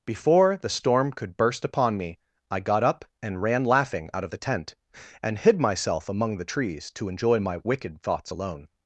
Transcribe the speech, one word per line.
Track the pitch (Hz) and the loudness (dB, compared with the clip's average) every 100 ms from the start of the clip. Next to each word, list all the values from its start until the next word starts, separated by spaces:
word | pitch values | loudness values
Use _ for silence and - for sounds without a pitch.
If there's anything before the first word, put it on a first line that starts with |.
"Before | - 110 151 175 190 196 | -8 0 4 6 6 2
the | 113 | -4
storm | - 131 123 139 | -2 2 2 2
could | - 98 - | -4 -10 0
burst | 113 123 | 0 0
upon | 143 - 120 | -4 0 0
me, | 101 85 82 _ _ _ | 0 -6 -10 _ _ _
I | 98 | -6
got | 95 104 | 0 4
up | 123 160 - _ | 2 0 -12 _
and | 110 92 | -8 -2
ran | 107 123 | 0 0
laughing | 123 131 135 85 80 | 4 2 2 -6 -6
out | 92 | -8
of | 90 | -6
the | 101 | -6
tent, | - 110 78 - _ - - - | -4 -4 -4 -18 _ -20 -20 -6
and | 110 110 | -4 4
hid | 214 196 | 4 4
myself | 117 95 - 80 - | 2 0 -2 -2 -2
among | 101 113 98 | -2 -2 -4
the | 87 | -6
trees | - 113 76 - | -4 -4 -6 -12
to | - 101 | -8 -8
enjoy | 90 117 113 | -2 2 2
my | 95 87 110 | 0 -4 -4
wicked | 131 92 78 | -4 -6 -8
thoughts | - 80 - | -4 -4 -6
alone. | 85 95 76 71 _ | -8 -8 -8 -14 _